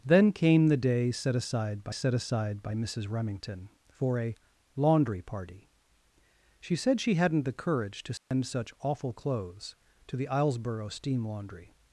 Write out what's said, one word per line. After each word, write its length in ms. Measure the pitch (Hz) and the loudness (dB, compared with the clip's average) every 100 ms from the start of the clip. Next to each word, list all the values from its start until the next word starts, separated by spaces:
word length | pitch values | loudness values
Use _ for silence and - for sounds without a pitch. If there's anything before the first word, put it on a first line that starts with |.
Then 260 | 127 180 208 | 8 8 8
came 360 | - 165 160 156 | 4 6 6 6
the 100 | 143 | 4
day 340 | 127 120 123 | 2 2 0
set 240 | 117 139 | -2 -2
aside 480 | 123 - 120 110 104 | -2 -2 -4 -2 -6
by 120 | 104 | -8
set 240 | - 135 | -2 0
aside 480 | 123 - 117 107 104 | 0 0 -2 -2 -4
by 120 | 107 | -6
Missus 360 | 110 113 - 101 | -4 -4 -6 -4
Remington 600 | 113 110 98 - 95 95 _ _ | -4 -4 -6 -10 -12 -14 _ _
for 280 | _ 131 123 | _ -2 0
a 180 | 117 107 _ _ _ - | -4 -6 _ _ _ 0
"laundry 440 | 147 160 127 95 | 4 4 4 -2
party." 460 | - 104 90 95 _ _ _ _ _ _ _ _ _ _ | -6 -10 -10 -16 _ _ _ _ _ _ _ _ _ _
She 160 | - 170 | -4 -2
said 240 | 254 262 | 2 0
she 140 | - | 2
hadn't 280 | 170 175 156 | 2 4 2
the 100 | 135 | 0
courage 480 | - - 143 101 - | -4 -2 0 -2 -8
to 80 | - | -10
send 340 | 117 _ 131 123 | -12 _ -2 -2
such 260 | 127 113 - | -4 -6 -6
awful 320 | 139 147 131 | -6 -4 -6
clothes 640 | 110 143 123 92 95 - - _ _ - | -6 -4 -4 -6 -12 -18 -20 _ _ -10
to 80 | |
the 140 | 127 135 | -6 -2
Islesboro 580 | 135 147 120 117 110 104 | 0 2 0 -4 -6 -8
Steam 360 | - 143 131 | -8 -4 -2
Laundry. 480 | 110 107 101 90 82 _ _ | -2 -6 -10 -14 -18 _ _